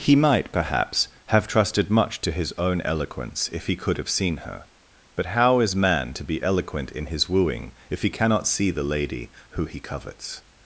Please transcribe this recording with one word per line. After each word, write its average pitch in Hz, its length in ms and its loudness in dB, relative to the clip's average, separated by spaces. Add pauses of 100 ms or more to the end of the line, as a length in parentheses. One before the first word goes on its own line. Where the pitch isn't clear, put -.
He 143 120 8
might, 139 360 4
perhaps, - 580 0 (180)
have 107 200 4
trusted 101 440 2
much 107 300 2
to - 100 -2
his 80 260 -4
own 90 240 0
eloquence 71 720 -4
if 82 140 -6
he 90 80 0
could - 240 -2
have - 100 -6
seen 87 280 0
her; 50 280 -12 (500)
but 85 120 -2
how 120 320 4
is 101 160 2
man 82 380 2
to - 100 -8
be 78 180 -2
eloquent 85 480 -2
in 76 160 -6
his 76 240 -2
wooing 69 420 2 (200)
if 90 100 -4
he 104 80 0
cannot 113 380 0
see 98 240 0
the 73 100 -2
lady 71 480 -2 (220)
who - 140 -2
he 69 140 -12
covets? - 640 -12 (240)